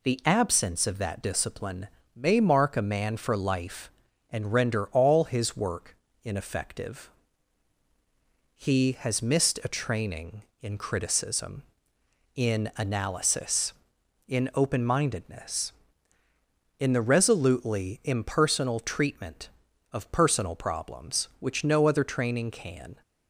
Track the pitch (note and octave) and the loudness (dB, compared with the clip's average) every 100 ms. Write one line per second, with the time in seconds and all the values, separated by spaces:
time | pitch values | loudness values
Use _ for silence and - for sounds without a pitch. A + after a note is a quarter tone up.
0 | - B2+ D#3 G#3 A#3+ - G2+ E2 - F#2+ | -2 0 2 4 4 2 0 -2 -4 -2
1 | F2 - G#2 - A2+ - G2+ F#2 G2 _ | -4 -4 -4 -4 -4 -6 -8 -8 -12 _
2 | _ A#2+ C#3+ A3+ G3+ C#3 C#3+ B2+ G2+ G2+ | _ -4 2 4 6 6 4 0 0 0
3 | G#2+ A2+ - G#2 F#2+ F#2 F2 - - _ | -2 -4 -2 0 0 -2 -4 -12 -18 _
4 | _ _ _ A2+ G#2 A#2+ A#2+ A2 G2+ C3 | _ _ _ -6 0 2 2 0 0 4
5 | C3+ D#3 D#3 B2+ A#2 - G2 E2+ - _ | 6 6 2 -2 -2 -2 -4 -4 -12 _
6 | _ _ A2+ G2 - - - - - - | _ _ -6 -6 -6 -8 -8 -10 -10 -10
7 | - _ _ _ _ _ _ _ _ _ | -18 _ _ _ _ _ _ _ _ _
8 | _ _ _ _ _ _ - C3 C3 B2+ | _ _ _ _ _ _ 2 4 2 0
9 | B2 G#2 A#2 D#3+ - - - - - A2 | -4 -2 2 2 2 0 -6 -6 -2 -2
10 | A2 D#2+ E2+ G#2 - _ G#2+ G#2 - G#2 | -2 -6 -10 -16 -20 _ -8 -8 -4 -4
11 | - - - G#2+ - - - _ _ _ | 0 -2 -2 -6 -6 -12 -16 _ _ _
12 | _ _ _ - A#2+ A2 G#2+ - G2+ G2+ | _ _ _ -2 0 0 -2 -4 -4 -2
13 | G2 F2+ - - - - - - _ _ | -4 -2 -2 -2 -2 -4 -4 -8 _ _
14 | _ _ - C3 C3 - C3+ C3 A#2+ C3 | _ _ -4 -2 0 2 2 2 2 2
15 | D3 F2+ - C#2 - - - _ _ _ | 0 -4 -10 -18 -8 -6 -6 _ _ _
16 | _ _ _ _ _ _ _ _ C3+ B2 | _ _ _ _ _ _ _ _ 2 2
17 | A2 D3+ F#3+ G#3 C3 B2+ A#2 G#2 F#2 A2+ | 4 4 6 6 4 4 0 -2 -4 -6
18 | - A#2+ G#2+ - D3+ - C3 A#2 - - | -4 -4 -2 2 2 2 0 -2 -4 -2
19 | D3 - E2+ - - _ _ _ _ A2+ | -2 -2 -14 -14 -20 _ _ _ _ -10
20 | - - E3 - F#2 E2+ - D#2+ - B1 | -4 2 4 4 -2 -4 -4 -4 -8 -14
21 | C#2+ - - _ C3 - D3 D3+ D3+ D3 | -4 -4 -4 _ -6 -2 2 6 6 4
22 | C3+ - A#2+ A#2+ A#2 - - F#2 - - | 0 -2 -2 -2 -6 -8 -14 -14 -16 -18
23 | _ _ | _ _